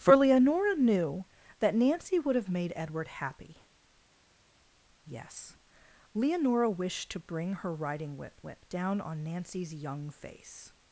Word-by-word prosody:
For 270 - +11
Leonora 275 +9 +6
knew 190 - +2 0.3
that 210 -1 +3
Nancy 305 +10 +3
would 290 -6 +1
have 230 -6 -1
made 175 -1 -2
Edward 160 0 -6
happy. - - -10 1.5
Yes, - - -13 0.6
Leonora 245 -1 +2
wished 185 -3 -4
to 190 - -7
bring 170 +2 -6
her 180 -2 -6
riding 150 -2 -6
whip - - -15
whip - - -16
down 190 +3 -2
on 160 -4 -8
Nancy's 175 +1 -7
young 145 -1 -9
face. - - -17
185 Hz, 130 wpm, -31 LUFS, 160-255 Hz, 1.5 s, For